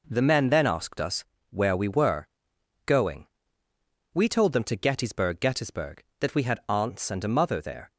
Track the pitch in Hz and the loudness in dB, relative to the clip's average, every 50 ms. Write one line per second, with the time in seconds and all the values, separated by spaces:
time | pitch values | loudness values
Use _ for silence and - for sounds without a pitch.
0 | _ - 110 117 131 143 160 147 135 127 139 160 147 117 82 82 - - - - | _ -2 0 2 4 4 4 4 4 4 4 4 4 2 0 -2 -4 -10 -6 -6
1 | 78 90 - - - _ _ _ _ _ - 92 101 98 92 92 104 101 98 147 | -4 -4 -4 -8 -10 _ _ _ _ _ -2 0 2 2 2 2 0 0 2 2
2 | 151 113 80 76 73 _ _ _ _ _ _ _ _ _ _ _ _ - 143 135 | 2 2 0 -2 -6 _ _ _ _ _ _ _ _ _ _ _ _ 2 2 2
3 | 107 87 71 67 - _ _ _ _ _ _ _ _ _ _ _ _ _ _ _ | 2 0 -4 -8 -18 _ _ _ _ _ _ _ _ _ _ _ _ _ _ _
4 | _ _ _ 170 214 226 - 226 214 180 131 123 110 - 120 98 - 135 135 - | _ _ _ 0 0 2 2 2 2 2 2 0 0 0 -4 0 0 -2 0 0
5 | 127 110 - - 95 90 85 - - 131 127 - - - _ - 76 71 71 - | -4 -6 -2 -2 -2 -2 0 0 -2 -2 -2 -2 -8 -8 _ -8 -10 -10 -12 -18
6 | _ _ _ _ - 139 - 151 127 123 117 - _ - 104 104 107 120 101 - | _ _ _ _ -6 -2 -2 -2 -2 -2 -4 -4 _ -2 0 0 0 -2 -4 -8
7 | - - 101 95 98 104 117 143 175 - - 80 - - - - 117 - _ | -8 -6 -6 -4 -2 0 0 0 0 0 -2 -6 -6 -8 -12 -12 -16 -18 _